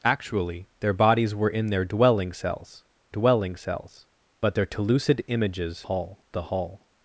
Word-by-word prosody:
Actually 90 -2 -1
their 105 -1 +1
bodies 110 +1 +4
were 105 +1 +2
in 110 +1 -2
their 95 -3 0
dwelling 105 -3 +4
cells 85 - -7 0.2
dwelling 105 -5 +2
cells, - - -9 0.3
but - - +1
their - - +2
telucid 130 +7 +1
images 95 -8 -2
hall 95 +1 -6
the 90 - -4
hall. 95 +2 -6
100 Hz, 145 wpm, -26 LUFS, 90-110 Hz, 0.3 s, bodies